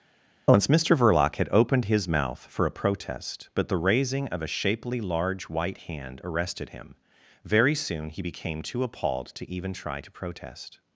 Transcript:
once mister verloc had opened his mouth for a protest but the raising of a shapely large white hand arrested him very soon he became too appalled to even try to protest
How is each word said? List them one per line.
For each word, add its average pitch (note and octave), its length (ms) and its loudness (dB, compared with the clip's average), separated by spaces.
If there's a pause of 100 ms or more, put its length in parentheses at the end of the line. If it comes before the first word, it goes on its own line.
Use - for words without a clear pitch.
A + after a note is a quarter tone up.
(480)
once G#2+ 180 8
mister E3 280 4
verloc F2+ 400 6
had - 160 0
opened A#2+ 340 4
his G2+ 220 2
mouth C#2+ 420 -2
for - 160 0
a D2+ 60 0
protest - 800 -4
but F#2+ 140 0
the G2 100 0
raising B2 520 0
of F2 120 -6
a D#2+ 60 -4
shapely A#2 520 -2
large F#2 480 -2
white E2+ 380 -4
hand C2+ 380 -10
arrested E2+ 460 -4
him - 260 -16 (480)
very A2+ 300 4
soon D#2 340 -6
he D#2 140 -8
became D#2+ 420 -6
too B2 220 -4
appalled C2+ 500 -4
to - 160 -12
even F#2 220 -6
try C#2+ 280 -8
to - 100 -18
protest - 680 -12 (160)